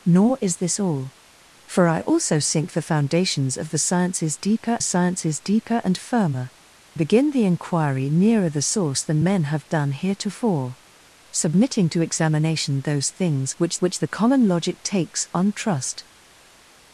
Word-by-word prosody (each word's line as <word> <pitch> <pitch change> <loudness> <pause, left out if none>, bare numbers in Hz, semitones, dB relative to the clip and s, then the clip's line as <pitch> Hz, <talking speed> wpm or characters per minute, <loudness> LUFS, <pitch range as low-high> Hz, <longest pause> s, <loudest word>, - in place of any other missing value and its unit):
Nor 200 +9 +5
is 190 -5 0
this 180 -1 -1
all. 140 -9 -3 0.5
For 180 -2 +3
I 160 -1 +1
also 310 - +2
sink 155 +4 0
the 170 - -2
foundations 150 -3 0
of 165 - -8
the 155 - -3
sciences 180 -1 +1
deeper 225 +3 -1
sciences 180 -4 0
deeper 225 +5 -1
and 185 -2 0
firmer; 140 - -2 0.4
begin 215 - +3
the 255 -5 +1
inquiry 155 -7 0
nearer 190 +3 +3
the 145 -1 -3
source 145 - +1
than 160 -1 0
men 185 -2 +2
have 150 0 -4
done 145 -4 0
heretofore; 185 - -3 0.5
submitting 185 - +2
to 170 +1 -1
examination 155 -3 0
those 145 -2 0
things 140 -8 -2
which 170 +1 -1
which 180 +1 -1
the 160 - -3
common 235 +2 +3
logic 175 0 -1
takes 185 -6 -2
on 190 +5 +2
trust. 195 - -4
170 Hz, 150 wpm, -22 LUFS, 150-200 Hz, 0.5 s, Nor